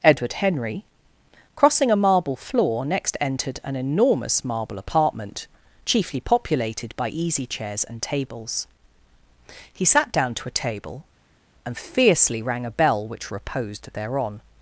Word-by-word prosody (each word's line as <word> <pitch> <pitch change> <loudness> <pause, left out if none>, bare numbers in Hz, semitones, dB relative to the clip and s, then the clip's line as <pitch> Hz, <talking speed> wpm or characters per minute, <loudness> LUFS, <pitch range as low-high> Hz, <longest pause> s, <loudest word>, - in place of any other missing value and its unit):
Edward 130 -6 +5
Henry, 165 - -2 0.7
crossing 290 -4 +5
a - - +6
marble 185 -8 +3
floor, 130 - -1
next 145 - -1
entered 135 -2 -2
an 135 - -6
enormous 145 - +2
marble 115 -5 -5
apartment 110 -3 -1 0.4
chiefly 185 - +1
populated 120 - -1
by - - -3
easy 160 -4 -2
chairs 105 -3 -3
and 115 -1 -13
tables. 120 -4 -4 1.1
He 185 - -3
sat 290 - +6
down 125 - +1
to - - -6
a 125 - 0
table, 115 -8 -7 0.6
and 120 0 -8
fiercely 170 - +4
rang 120 +1 -4
a 120 - -7
bell 105 -1 +2
which 115 +1 -10
reposed 105 +1 -7
thereon. 110 -1 -4
130 Hz, 135 wpm, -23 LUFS, 115-165 Hz, 1.1 s, a